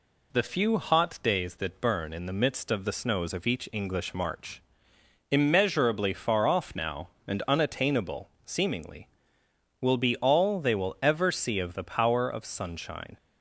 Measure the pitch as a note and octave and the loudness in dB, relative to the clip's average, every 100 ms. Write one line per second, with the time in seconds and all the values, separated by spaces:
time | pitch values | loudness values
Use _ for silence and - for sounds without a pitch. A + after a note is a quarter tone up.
0 | _ _ _ B2 - F3+ G#3+ A3 - D#3+ | _ _ _ -2 -2 0 0 0 4 4
1 | E3+ - A#2 G2 F2+ - F#2+ - A#2+ F#2+ | 4 0 2 2 0 -4 -6 0 0 0
2 | D#2 E2 F2+ F#2+ B2+ - - G#2 G2 - | -4 -6 -4 0 0 0 -2 -2 0 -2
3 | B2 G2+ F2 F#2 A#2 B2 - G#2+ G2 F#2 | 0 0 0 -2 -2 -2 -4 -4 -2 -2
4 | - F#2 E2+ - - - _ _ _ _ | -4 -4 -4 -4 -12 -16 _ _ _ _
5 | _ _ _ C#3+ D3 F3 G#3 D#3 A#2+ G#2+ | _ _ _ 2 4 4 4 2 2 2
6 | G2+ F#2 - A2 A2+ F3+ - E2+ D#2+ D2 | -2 0 0 2 4 2 -2 -6 -6 -6
7 | E2 _ - G2+ - D3 D3 - C3+ C3+ | -10 _ -6 -4 2 2 2 0 0 0
8 | E2+ C#2+ - _ - - F#3+ G2 - - | -2 -8 -10 _ -8 -2 -2 -2 -8 -14
9 | - _ _ _ _ _ _ _ B2+ C3 | -18 _ _ _ _ _ _ _ 2 2
10 | B2 A#2 B2+ D3+ G3 G3 C3+ G#2 F#2 - | 2 2 4 4 4 0 0 0 0 2
11 | C#3 D#3 F3+ - - G2+ F2+ F2 F2 - | 2 2 0 0 -2 -2 -2 -6 -4 2
12 | A#2 A#2+ B2 A2 - - F2+ E2 - E2 | 2 2 0 -6 -10 -8 -8 -8 -10 -10
13 | - - _ _ | -12 -16 _ _